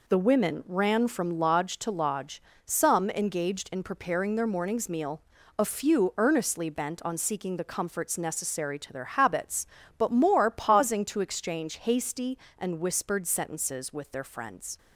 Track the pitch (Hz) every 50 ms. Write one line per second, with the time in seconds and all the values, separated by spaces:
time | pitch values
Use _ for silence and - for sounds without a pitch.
0 | _ _ 196 185 185 240 269 269 208 160 147 160 - - 180 185 202 208 214 226
1 | 240 233 - - 175 175 170 160 165 160 165 170 185 185 - - - 233 208 165
2 | 156 143 139 139 135 156 - - _ - _ _ _ - - - - 311 254 185
3 | 185 214 - - 208 202 180 175 170 180 202 185 - - - 190 185 - 185 _
4 | - 175 170 175 190 208 214 220 226 226 202 175 175 190 220 240 202 - 170 160
5 | 156 139 151 160 _ _ _ _ - - _ - 214 - - - - 294 330 262
6 | 185 185 - - 214 269 320 269 - - - 165 170 160 151 - 147 147 170 -
7 | - 170 165 165 - - 220 196 - 185 185 170 165 - - - 180 170 - 175
8 | 160 - - - 170 160 156 - - - - - 151 143 143 143 - - 143 135
9 | 127 - - - 262 240 160 - - _ - - - - - - - - _ _
10 | - - 240 240 294 381 415 294 202 226 - - - - 214 208 254 226 233 202
11 | 208 - - 208 190 - - - - 190 165 160 160 156 - - - 233 240 254
12 | 240 - - - 247 254 262 _ - - _ _ - 180 170 156 170 185 175 -
13 | - - 202 202 175 - - - 165 - - 151 - - 139 127 131 - - 147
14 | 139 _ - 135 135 - - 120 117 107 92 90 - - - _ _ _ _